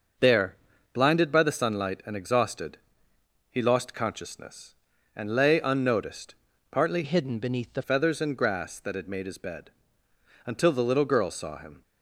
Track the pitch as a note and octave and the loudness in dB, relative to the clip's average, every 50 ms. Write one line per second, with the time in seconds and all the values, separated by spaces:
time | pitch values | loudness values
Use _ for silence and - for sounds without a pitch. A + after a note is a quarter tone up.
0 | _ _ _ _ C3 B2+ A#2+ G#2+ F#2+ F#2 - _ _ _ _ _ _ _ _ A#2+ | _ _ _ _ 6 6 6 6 2 0 -6 _ _ _ _ _ _ _ _ 4
1 | C3 C#3+ E3 E3 E3+ D3 C#3 D#3+ D#3+ D3+ D3+ - B2+ A2+ G#2+ G2+ G2 F#2+ F#2+ - | 4 4 6 4 2 4 4 4 4 2 0 0 -2 0 0 -2 -2 -4 -4 -6
2 | - A2 G#2+ G2+ F2+ - B2 B2 A2+ G#2 - - E2+ D2+ - _ _ _ _ _ | -8 -8 -8 -8 -2 2 2 2 2 2 -2 -8 -10 -10 -10 _ _ _ _ _
3 | _ _ _ _ _ _ _ _ _ _ _ B2+ A2+ A#2+ B2 B2 - - - - | _ _ _ _ _ _ _ _ _ _ _ 0 4 4 4 2 0 -4 -8 -4
4 | A#2+ G#2+ - - - - - - - - - - - - _ _ _ _ _ _ | -4 -4 -4 -6 -12 -14 -14 -16 -18 -18 -18 -20 -20 -20 _ _ _ _ _ _
5 | _ _ _ - G#2+ G#2 A2 B2+ C#3 D3 D#3+ E3 - C3 C3+ C#3 C3 B2+ A#2 G2+ | _ _ _ -10 -6 -4 0 2 4 4 4 4 2 0 -2 0 2 2 0 0
6 | F2 D2 - - - - - _ _ _ _ _ _ _ - C3 D#3 E3+ E3+ F3 | -2 -6 -14 -14 -18 -20 -20 _ _ _ _ _ _ _ -2 0 0 0 0 -4
7 | D#3 C#3 E3+ F3 C3+ C3 A#2+ A2 A2+ B2 B2+ B2 A#2+ _ _ C#3 - - C3 C3+ | -4 0 0 0 0 -2 -6 -4 -4 -2 -2 -4 -4 _ _ -8 -2 0 0 2
8 | D3+ E3 D3+ - D#3 D3+ C3+ A#2 B2+ A2 G2 F2+ D#2+ - - - _ G2+ F#2 F#2+ | 2 0 0 -2 -4 -4 -2 0 0 0 0 -2 -6 -10 -12 -12 _ -6 -6 -6
9 | F2+ F2+ G2 F#2+ F#2+ F#2+ F2 - - F#2 E2 D2+ - - _ _ _ _ _ _ | -6 -6 -8 -6 -6 -8 -10 -10 -10 -10 -10 -12 -14 -20 _ _ _ _ _ _
10 | _ _ _ _ _ _ _ _ _ B2 A#2 - - F3 D3 B2 A#2+ A#2+ B2+ C#3+ | _ _ _ _ _ _ _ _ _ -10 -4 2 2 2 4 4 0 2 2 2
11 | D3 C3 C3+ A#2+ G2 E2 - - - D#2 D2+ D2 D2+ D#2 D2+ D#2 _ _ _ _ | 2 2 2 2 2 0 -4 -8 -10 -10 -10 -12 -14 -18 -20 -20 _ _ _ _